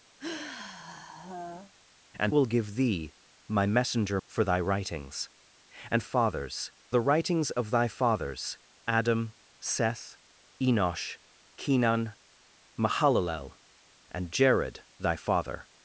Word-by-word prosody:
And 105 +6 +2
will 145 -2 +5
give 110 -3 -1
thee 105 - 0 0.3
My 100 -2 +2
messenger 105 -3 +2
For 110 - 0
thy 90 -2 +2
writings 90 -7 -3 0.6
and - - +3
fathers 70 -2 -1 0.2
the 125 -1 +4
writings 155 +3 +2
of 120 -3 -2
thy 120 -1 +4
fathers, 110 - -1 0.3
Adam, 115 -1 +2 0.3
Seth, 110 0 -1 0.4
Enosh, 100 -9 +1 0.4
Kenan, 115 -4 +2 0.6
Mahalalel, 80 -6 +2 0.5
and 90 -2 -6
Jared 135 +3 +4 0.2
thy - - +1
father. - - -2
115 Hz, 95 wpm, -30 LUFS, 95-120 Hz, 0.6 s, will